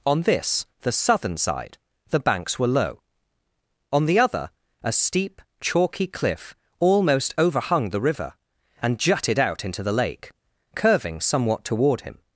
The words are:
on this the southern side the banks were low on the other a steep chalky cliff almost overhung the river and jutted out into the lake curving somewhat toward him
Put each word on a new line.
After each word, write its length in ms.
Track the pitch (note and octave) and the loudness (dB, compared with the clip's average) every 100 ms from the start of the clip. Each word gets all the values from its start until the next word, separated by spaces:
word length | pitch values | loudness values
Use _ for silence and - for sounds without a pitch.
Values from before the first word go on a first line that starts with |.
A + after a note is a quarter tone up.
on 180 | C#3 D3 | 0 0
this 420 | E3+ A#2+ - - - _ | 2 0 0 -4 -4 _
the 100 | B2 | -2
southern 460 | - - A3 G2 E2 | 0 2 2 0 -2
side 400 | - C2 A#1 - _ _ _ | -2 -4 -8 -18 _ _ _
the 100 | D#3 | 0
banks 380 | - F#2+ F2 - | 0 -2 -4 -2
were 100 | B2 | 0
low 340 | C3 E2+ A1+ _ _ _ _ _ _ _ _ _ | 2 0 -6 _ _ _ _ _ _ _ _ _
on 120 | C#3+ | 0
the 120 | D#3 F#3+ | 2 2
other 320 | B3+ E2 C#2+ _ _ _ | 2 -2 -8 _ _ _
a 80 | A2+ | -2
steep 500 | - - F#3 G3 - _ _ | 0 0 0 -2 -8 _ _
chalky 480 | - E3+ F3+ - F#3 | -2 0 0 0 -6
cliff 480 | - A2+ D#2+ - - _ _ | -2 -4 -4 -10 -20 _ _
almost 560 | F3+ G3 F3+ C3+ - - | 2 4 4 2 0 0
overhung 540 | E3+ C3 - E3+ G#2+ | 0 0 0 0 0
the 100 | G2+ | -2
river 320 | C3+ D3+ C#2+ _ _ _ _ _ | -2 -2 -8 _ _ _ _ _
and 160 | A#2+ A#2+ | -4 0
jutted 400 | E3+ F#3 - A2+ | 0 0 0 0
out 260 | A#2+ E2 | 0 -2
into 200 | G2 F2+ | -8 -4
the 80 | G2+ | -2
lake 400 | A2 G#2 - - _ _ _ _ | 0 -2 -6 -18 _ _ _ _
curving 460 | - A3 G3+ E2+ D#2+ | 0 2 2 0 -4
somewhat 420 | - C#3 A#2 A2 | 0 2 0 -2
toward 380 | - A2 C#3+ A#2+ | -2 2 2 0
him 160 | - - _ | -6 -16 _